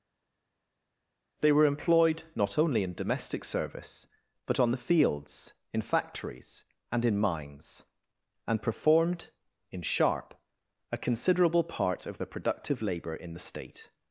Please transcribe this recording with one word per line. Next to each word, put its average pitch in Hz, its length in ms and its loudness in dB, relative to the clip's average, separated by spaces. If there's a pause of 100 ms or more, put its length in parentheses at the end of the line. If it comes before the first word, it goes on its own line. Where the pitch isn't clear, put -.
(1400)
They 151 120 4
were 151 140 6
employed 165 580 2 (100)
not 104 240 0
only 147 240 2
in 90 120 -4
domestic 110 500 -2
service, - 640 -2 (400)
but - 120 0
on 117 140 4
the 131 40 0
fields, 98 760 0 (180)
in 110 100 0
factories - 840 -4 (260)
and 120 140 -2
in 107 140 2
mines, 76 640 -2 (640)
and 113 160 -2
performed, 165 680 0 (400)
in 90 120 -8
sharp, - 520 0 (560)
a 120 60 -4
considerable 170 680 2
part - 440 -2
of 101 100 -8
the 92 100 -6
productive - 540 -2
labour 87 340 -2
in 85 180 -10
the 80 60 -8
state. - 520 -6 (200)